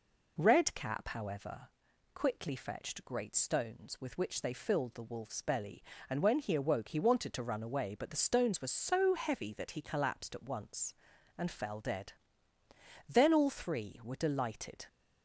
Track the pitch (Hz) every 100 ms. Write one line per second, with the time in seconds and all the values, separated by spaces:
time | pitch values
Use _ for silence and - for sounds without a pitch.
0 | _ _ _ - 170 302 320 - 113 107
1 | - 120 104 101 - - 127 _ _ _
2 | _ - 285 - 165 131 - - - -
3 | - 123 104 - - 151 113 - 113 -
4 | 127 - 180 - 131 123 - 190 123 -
5 | 113 117 110 - - 131 104 - - -
6 | - 135 196 285 - 151 139 131 - 151
7 | 208 247 - - 120 107 113 139 104 104
8 | - - - 247 247 185 - - - 370
9 | 381 370 - 262 107 - 92 156 - 147
10 | 135 - - - 117 120 - - - _
11 | - - _ - 170 - 107 107 123 98
12 | 101 - _ _ _ _ _ - - -
13 | - 180 302 320 285 - - 135 104 -
14 | 113 131 156 139 120 - - - - _
15 | _ _